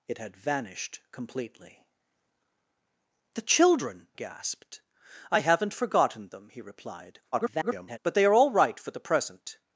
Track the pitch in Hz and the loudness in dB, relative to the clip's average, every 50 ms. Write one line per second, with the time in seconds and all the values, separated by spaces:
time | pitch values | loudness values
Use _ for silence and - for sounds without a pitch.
0 | _ - 120 - 113 104 - - - 147 147 139 120 95 90 - - - - - | _ -10 -10 -10 -10 -14 -16 -8 -4 -4 -4 -4 -6 -8 -12 -12 -12 -12 -14 -18
1 | _ _ - - 123 113 - 131 120 110 _ - 92 87 _ _ _ _ _ _ | _ _ -14 -14 -14 -10 -8 -10 -10 -10 _ -20 -20 -20 _ _ _ _ _ _
2 | _ _ _ _ _ _ _ _ _ _ _ _ _ _ _ _ _ _ _ _ | _ _ _ _ _ _ _ _ _ _ _ _ _ _ _ _ _ _ _ _
3 | _ _ _ _ _ _ _ 226 220 - - - 339 359 349 262 151 117 95 87 | _ _ _ _ _ _ _ -10 -2 0 4 6 6 6 6 4 0 -6 -8 -12
4 | 85 _ _ - 117 95 92 - - - - _ - _ - - _ _ _ _ | -20 _ _ -12 -10 -10 -10 -12 -10 -12 -12 _ -18 _ -20 -20 _ _ _ _
5 | _ - - - - - 185 - 135 160 170 170 214 208 - - 247 190 - 185 | _ -20 -20 -20 -6 0 0 0 4 4 2 2 2 -6 -4 -6 -6 0 2 2
6 | 143 123 - 113 104 90 - 98 101 104 _ 123 101 101 - - - 120 92 87 | 2 2 0 -8 -16 -16 -16 -18 -20 -18 _ -18 -18 -18 -20 -16 -16 -14 -14 -14
7 | 80 92 _ - _ _ 131 120 220 233 - 160 156 208 226 90 90 - 120 - | -18 -20 _ -20 _ _ -2 -2 -2 -2 -4 -4 -4 -4 -6 -6 -10 -12 -14 -6
8 | _ 175 160 208 196 202 208 226 269 285 233 190 151 151 139 - - - - - | _ -2 2 4 4 6 6 6 4 6 6 4 4 4 2 -8 -14 -12 -12 -12
9 | _ - 165 143 - - 92 92 _ - - _ _ _ _ | _ 0 0 0 0 -2 -12 _ _ -18 -20 _ _ _ _